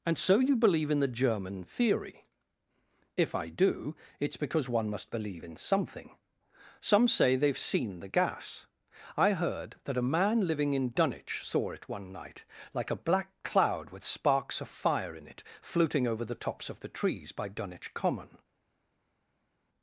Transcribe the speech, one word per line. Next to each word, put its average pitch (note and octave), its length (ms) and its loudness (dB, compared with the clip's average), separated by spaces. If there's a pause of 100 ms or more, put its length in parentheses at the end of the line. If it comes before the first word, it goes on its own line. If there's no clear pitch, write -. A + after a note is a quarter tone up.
"And E3 120 0
so G3 220 4
you C4+ 160 4
believe F3 340 4
in D3 100 2
the C#3 80 2
German A2 560 0
theory?" F3+ 640 -2 (880)
"If - 200 0
I E2+ 140 -2
do, D#3 460 0 (240)
it's - 180 -2
because C#3 300 0
one A2+ 220 0
must G#2 220 -6
believe G#2 340 -6
in E2+ 140 -12
something. - 580 -2 (640)
Some A3 300 4
say C3 260 6
they've C3+ 240 2
seen G#2+ 400 -2
the G2 80 -8
gas. - 600 -2 (480)
I F#3+ 180 4
heard A2 420 -4 (100)
that B2+ 120 -2
a B2 140 0
man G3+ 340 2
living D3 280 0
in C3 160 0
Dunwich A#2+ 600 -2
saw A2+ 240 0
it - 180 -12
one G2+ 220 -8
night E2 320 -12 (300)
like A#2+ 180 -4
a A2 140 -4
black F#3 400 0
cloud A2 460 0
with F#2+ 120 -12
sparks - 580 0
of C3 60 -6
fire G#2 480 -2
in D#2+ 140 -14
it - 160 -18 (160)
floating D#3 480 2
over A2+ 160 0
the A2+ 100 -6
tops - 340 -6
of - 120 -10
the - 80 -10
trees G#2+ 420 -4
by G#2+ 160 -6
Dunwich G2 480 -10
Common." A2+ 440 -2 (1400)